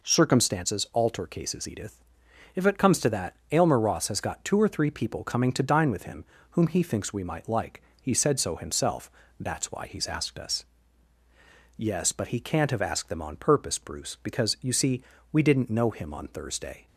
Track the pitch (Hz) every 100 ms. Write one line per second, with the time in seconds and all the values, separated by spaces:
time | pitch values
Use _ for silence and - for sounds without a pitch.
0 | - - 160 123 - 95 90 104 - 117
1 | 117 - 90 - 82 - - - 90 -
2 | _ _ _ - - - 190 196 196 160
3 | 127 104 90 _ _ 151 175 127 107 82
4 | - 104 104 - - 202 214 - 147 -
5 | 113 - - 120 127 123 135 151 156 95
6 | - 73 - - _ - 165 180 165 110
7 | - 101 87 82 - 113 82 - _ _
8 | - 110 151 135 92 80 - - 127 67
9 | - - _ _ 98 80 - - - 98
10 | - 78 - - - - - _ _ _
11 | _ _ _ _ - - _ - 107 90
12 | - - 95 120 - 160 143 120 90 76
13 | - 82 78 76 - 147 - - - 73
14 | - - - - 107 - 131 117 139 123
15 | - - _ 151 151 131 120 110 117 -
16 | 78 76 73 - 67 - 69 64 _